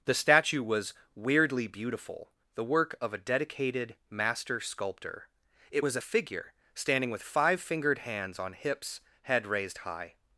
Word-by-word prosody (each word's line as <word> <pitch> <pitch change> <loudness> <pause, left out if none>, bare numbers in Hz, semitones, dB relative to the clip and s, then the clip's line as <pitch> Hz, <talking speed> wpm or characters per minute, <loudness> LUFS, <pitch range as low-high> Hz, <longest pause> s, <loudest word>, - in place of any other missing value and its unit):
The 130 - +3
statue 150 +1 +7
was 110 -3 -1 0.2
weirdly 130 +1 +3
beautiful, 110 +5 -8 0.2
the - - -3
work 160 +6 +2
of 115 -2 -4
a - - -5
dedicated 130 -3 -2
master 105 +3 -1
sculptor. - - -7 0.4
It 430 +1 0
was - - 0
a - - 0
figure, 445 - -2 0.2
standing 130 -3 +2
with 105 - -6
five 165 +4 +3
fingered 145 -7 0
hands 100 -6 -6
on 95 0 -6
hips, - - -4 0.2
head 105 - +1
raised 100 -2 -2
high. 85 -2 -9
125 Hz, 150 wpm, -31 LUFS, 105-150 Hz, 0.4 s, statue